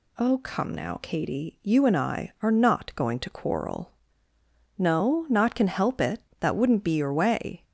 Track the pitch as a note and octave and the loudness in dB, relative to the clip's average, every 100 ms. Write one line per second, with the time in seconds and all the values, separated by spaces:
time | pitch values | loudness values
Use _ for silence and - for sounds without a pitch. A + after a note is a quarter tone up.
0 | _ - A#3+ C4 - - - - - - | _ -2 0 0 -2 -6 -4 -4 -6 -8
1 | - D#3+ D3+ C#3+ E3 _ G3 B3 C4+ E3 | -4 -4 -4 -6 -8 _ 2 4 4 2
2 | C3 - - _ A3 A3 A#3 - - - | 0 -4 -8 _ 0 4 4 2 -4 -4
3 | A#2+ A#2+ - - - D#2+ G1+ G1+ E3+ _ | -2 -2 -6 -8 -4 -2 -4 -8 -10 _
4 | _ _ _ _ _ _ _ - F#3 D#3+ | _ _ _ _ _ _ _ -2 0 2
5 | A3 D#4+ E4 A3 A3+ - G3 - G#3+ C4 | 2 0 0 2 2 2 0 2 -2 0
6 | C3 A3+ _ _ - - B3 A3 F#3 D#3 | -2 -4 _ _ -2 2 2 2 2 0
7 | C#3+ C#3+ G#3 A3+ - - _ | 0 0 0 0 -4 -12 _